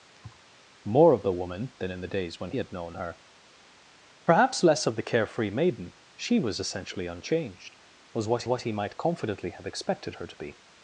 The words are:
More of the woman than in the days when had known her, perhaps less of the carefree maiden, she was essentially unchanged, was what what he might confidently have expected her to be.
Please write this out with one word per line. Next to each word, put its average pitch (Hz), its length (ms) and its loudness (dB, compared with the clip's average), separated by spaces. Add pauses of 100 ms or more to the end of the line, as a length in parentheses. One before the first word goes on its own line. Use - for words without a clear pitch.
(840)
More 143 280 8
of 98 100 2
the 98 100 2
woman 90 460 -6
than 92 120 -4
in 90 100 -8
the 92 80 -8
days 90 320 -4
when 92 140 -8
had 107 160 -4
known 85 240 -8
her, 85 240 -8 (1040)
perhaps 202 380 6
less 160 220 6
of 117 100 0
the 110 60 -4
carefree 110 480 0
maiden, 117 440 -2 (220)
she - 240 0
was 107 200 0
essentially 92 480 -6
unchanged, 92 680 -6 (380)
was 107 140 -2
what 117 200 0
what 120 160 0
he 117 100 -4
might 104 260 -4
confidently 107 540 -2
have - 160 -12
expected - 480 -6
her 87 120 -12
to - 100 -18
be. 71 220 -12 (240)